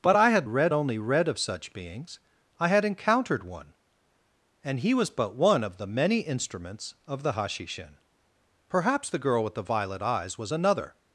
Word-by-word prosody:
But 185 +2 +6
I 220 +3 +8
had 200 - +3
read 140 +9 +2
only 145 -6 0
read 135 +10 +2
of 135 -10 -2
such - - -4
beings, 100 - -13 0.4
I 170 - +3
had 205 +3 +5
encountered 210 - +1
one! 85 -5 -15 0.9
And 135 -2 -4
he 235 - +2
was 240 -5 +2
but - - -3
one 185 - +5
of 95 -4 -7
the 105 - -9
many 140 - +2
instruments 110 - -7
of 140 -1 -7
the 150 -3 0
Hashishin. 100 -8 -6 0.7
Perhaps 255 +10 +1
the - - -3
girl 125 -5 +1
with 110 - -6
the 110 - -6
violet 100 -2 -3
eyes 95 -2 -2
was 115 +5 -8
another. 190 +6 0
135 Hz, 185 wpm, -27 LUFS, -, 0.9 s, I